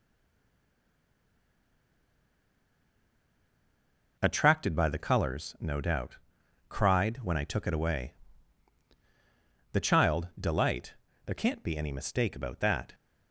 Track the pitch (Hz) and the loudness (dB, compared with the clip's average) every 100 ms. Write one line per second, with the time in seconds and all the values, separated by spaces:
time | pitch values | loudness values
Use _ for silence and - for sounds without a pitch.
0 | _ _ _ _ _ _ _ _ _ _ | _ _ _ _ _ _ _ _ _ _
1 | _ _ _ _ _ _ _ _ _ _ | _ _ _ _ _ _ _ _ _ _
2 | _ _ _ _ _ _ _ _ _ _ | _ _ _ _ _ _ _ _ _ _
3 | _ _ _ _ _ _ _ _ _ _ | _ _ _ _ _ _ _ _ _ _
4 | _ _ 95 - 147 156 98 80 78 76 | _ _ -2 4 4 4 0 2 2 0
5 | - 123 76 69 - - 85 73 85 76 | 0 2 2 -4 -10 -8 -4 -2 0 -2
6 | 62 - _ _ _ _ _ - 101 92 | -4 -12 _ _ _ _ _ 2 4 4
7 | 104 120 107 78 78 107 - 80 82 73 | 2 -2 -2 -2 -2 -4 -2 0 0 -2
8 | 64 - - - _ _ _ _ _ _ | -6 -12 -20 -20 _ _ _ _ _ _
9 | _ _ _ _ _ _ _ 101 - 165 | _ _ _ _ _ _ _ -4 2 4
10 | 101 78 85 - 92 80 131 71 - - | 4 2 -4 -4 -2 2 0 -2 -8 -20
11 | _ _ - - 233 277 - 76 76 67 | _ _ -10 -2 -2 -2 -4 -2 -4 -4
12 | - - 120 - 62 - 107 73 - - | -6 -2 -2 -4 -8 -2 0 0 -6 -20
13 | _ _ _ | _ _ _